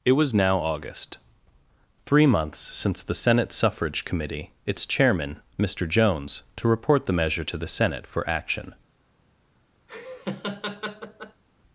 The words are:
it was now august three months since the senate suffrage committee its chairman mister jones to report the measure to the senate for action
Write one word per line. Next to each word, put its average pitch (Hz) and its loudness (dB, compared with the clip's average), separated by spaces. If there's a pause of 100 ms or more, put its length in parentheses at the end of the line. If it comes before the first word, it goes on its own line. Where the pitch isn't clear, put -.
it 127 4
was 143 2
now 95 4
august 78 -6 (880)
three 147 6
months 80 0
since - 0
the 104 -4
senate 117 2
suffrage - 0
committee 76 -6 (140)
its - -2
chairman 85 0 (160)
mister 98 0
jones 82 0 (140)
to 117 -2
report 131 2
the 90 2
measure 80 -2
to 80 -6
the 80 -6
senate 82 -2
for - -4
action - -6 (3000)